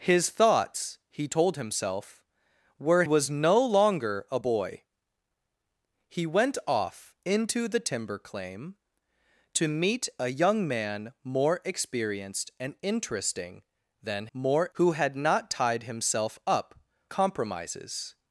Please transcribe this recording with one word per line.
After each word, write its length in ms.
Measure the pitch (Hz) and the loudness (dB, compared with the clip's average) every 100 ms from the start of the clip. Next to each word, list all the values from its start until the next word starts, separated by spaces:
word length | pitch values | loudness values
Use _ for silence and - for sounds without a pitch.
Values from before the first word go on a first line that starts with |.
His 280 | - 180 170 | 4 4 2
thoughts, 640 | - 220 143 - - - - _ | 4 6 6 0 -6 -10 -12 _
he 160 | - 147 | -8 -4
told 300 | 160 180 147 | 2 2 0
himself, 640 | 110 - 101 95 - - _ _ _ _ _ _ | -6 -4 -4 -4 -10 -20 _ _ _ _ _ _
were 240 | 143 175 | 2 2
was 260 | 165 151 139 | 4 2 2
no 300 | 147 156 214 | 0 4 4
longer 640 | 262 196 208 175 113 101 - | 4 4 4 2 -2 -6 -4
a 80 | 131 | -4
boy. 460 | 123 113 92 - _ _ _ _ _ _ _ _ _ _ _ _ _ | 0 -2 -2 -8 _ _ _ _ _ _ _ _ _ _ _ _ _
He 200 | - 165 | -6 0
went 320 | 175 262 262 - | 2 2 0 0
off 480 | 120 90 - - _ | 0 0 -6 -20 _
into 440 | 175 208 226 240 233 | -2 0 0 -2 0
the 120 | 226 | -2
timber 380 | - 120 107 101 | -2 -4 -4 -8
claim 580 | - 101 92 95 160 190 _ _ _ _ _ _ _ | -8 -10 -10 -10 -14 -16 _ _ _ _ _ _ _
to 120 | - 160 | -2 0
meet 440 | 151 180 247 - - | 2 0 0 -6 -4
a 100 | 127 | -4
young 400 | 131 175 220 170 | 2 2 2 0
man 460 | 120 107 104 107 _ | -2 -2 -4 -8 _
more 380 | 127 131 147 175 | -4 2 2 2
experienced 840 | - - - 123 107 101 98 98 - _ | -2 -6 -4 -2 -2 -2 -6 -8 -10 _
and 140 | 131 - | -10 -6
interesting 800 | 190 226 - 107 - - 87 98 _ _ _ _ | -4 -4 -4 -4 -4 -6 -10 -14 _ _ _ _
than 240 | 110 101 110 | -6 -6 -6
more, 380 | 127 131 147 175 | -4 2 2 2
who 180 | - 175 | 2 2
had 240 | 156 143 135 | 4 0 0
not 340 | 151 202 - | 0 0 -2
tied 340 | - 120 117 | -2 0 0
himself 540 | 117 113 - 113 110 - - | -6 -6 -2 -2 -2 -4 -2
up 320 | 147 - - _ _ _ | -2 -2 -20 _ _ _
compromises. 1040 | - 196 190 110 87 85 - - - - _ _ | 0 0 0 -4 -4 -8 -12 -10 -10 -12 _ _